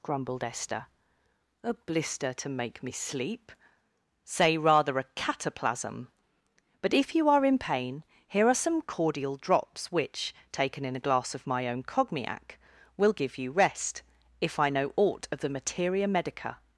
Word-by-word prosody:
grumbled 130 -4 -4
Esther; 120 - -5 0.8
"a 235 0 -2
blister 165 - -3
to 140 - -7
make 120 -4 -6
me 125 - -7
sleep?" 210 - -5 0.7
"Say 160 -3 +4
rather 150 -3 +5
a 135 - +1
cataplasm. 295 - -3 0.7
But - - 0
if 275 - +4
you 320 -2 +4
are 285 -1 +7
in 270 -1 +5
pain, 130 - -3 0.2
here 210 +2 +4
are 255 - +7
some 330 +4 +2
cordial 150 - -2
drops, 135 - 0
which, - - -1 0.2
taken 135 +1 -1
in 130 0 -4
a 130 - -8
glass 130 0 +2
of 140 +1 -12
my 125 -1 -1
own 120 +2 -4
cogniac, 265 - -3 0.4
will 205 +1 +5
give 140 - -4
you 130 -1 -5
rest, - - +2 0.4
if - - -2
I 145 -2 +4
know 140 0 -1
aught 205 -1 +2
of - - -9
the 150 - -1
materia 180 +8 -1
medica." 180 -4 -2
145 Hz, 155 wpm, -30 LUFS, 130-205 Hz, 0.8 s, are